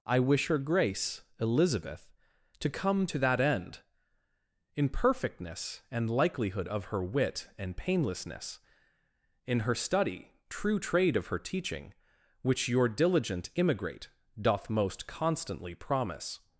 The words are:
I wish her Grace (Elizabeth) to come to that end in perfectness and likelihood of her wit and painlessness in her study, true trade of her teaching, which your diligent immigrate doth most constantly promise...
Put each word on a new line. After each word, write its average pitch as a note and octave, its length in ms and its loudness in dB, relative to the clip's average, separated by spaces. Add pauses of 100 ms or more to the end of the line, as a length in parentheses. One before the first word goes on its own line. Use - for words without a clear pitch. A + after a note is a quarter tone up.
I B2 140 2
wish C3 300 4
her D3+ 100 2
Grace C#3+ 640 0 (180)
(Elizabeth) A2+ 720 0 (500)
to C#3+ 100 0
come G3 380 0
to - 120 -6
that B2+ 220 2
end B2 400 0 (960)
in C#3+ 160 0
perfectness - 1000 -2
and A#2 200 -2
likelihood A2+ 580 0
of G#2 180 -4
her G2 160 -2
wit G#2+ 540 -2
and F#2 220 -6
painlessness G#2 840 -2 (840)
in B2 140 0
her A#2 140 0
study, D3+ 580 0 (180)
true G#3 280 0
trade F3 380 2
of F#2 120 0
her F2+ 100 -2
teaching, - 560 -6 (480)
which - 260 2
your A#2+ 220 4
diligent A#2 680 2
immigrate B2 520 0 (280)
doth G#2+ 320 0
most - 380 0
constantly G2 680 -4
promise... A2+ 680 -4 (200)